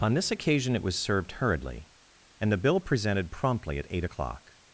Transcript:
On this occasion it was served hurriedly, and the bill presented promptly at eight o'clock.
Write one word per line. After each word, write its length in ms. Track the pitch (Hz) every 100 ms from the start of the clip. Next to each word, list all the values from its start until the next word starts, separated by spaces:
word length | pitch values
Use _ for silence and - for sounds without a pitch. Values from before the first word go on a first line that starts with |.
On 140 | 107
this 160 | 135 -
occasion 440 | 226 - 147 127
it 60 | 117
was 140 | 92
served 380 | - - 101 90
hurriedly, 540 | - 123 78 65 58 - - _ _ _ -
and 140 | 107
the 40 | 101
bill 220 | 120 185
presented 520 | - 131 104 98 87
promptly 480 | - 135 117 - 71
at 80 | -
eight 160 | 90
o'clock. 520 | 87 - 64 - - - _